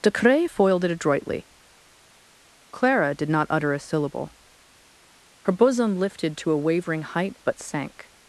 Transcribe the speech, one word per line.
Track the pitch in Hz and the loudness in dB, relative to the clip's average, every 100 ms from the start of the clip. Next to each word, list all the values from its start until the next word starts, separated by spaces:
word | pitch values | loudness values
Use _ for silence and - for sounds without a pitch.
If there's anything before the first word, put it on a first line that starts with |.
De | 214 | 2
Craye | - 233 285 | 4 4 4
foiled | 339 - 190 180 | 0 2 2 4
it | 180 | 0
adroitly. | 170 156 139 - - - - _ _ _ _ _ _ _ _ _ _ _ | 0 0 0 -2 -8 -10 -20 _ _ _ _ _ _ _ _ _ _ _
Clara | - 254 262 147 | -2 0 2 0
did | 147 147 | -2 -2
not | 156 151 | 0 0
utter | 156 147 | 0 0
a | 143 | -4
syllable. | - 156 147 - 139 - - _ _ _ _ _ _ _ _ _ | -2 -4 -2 -6 -10 -14 -20 _ _ _ _ _ _ _ _ _
Her | - | -4
bosom | 185 247 247 226 185 | 4 4 4 0 0
lifted | 196 - 160 151 | -2 -2 -6 -4
to | 170 | -2
a | 151 | 0
wavering | 156 170 170 160 | 0 0 -2 -6
height | 147 170 190 - | -4 -4 -4 -4
but | - - | -6 -4
sank. | - 151 135 - - _ | -8 -8 -8 -14 -20 _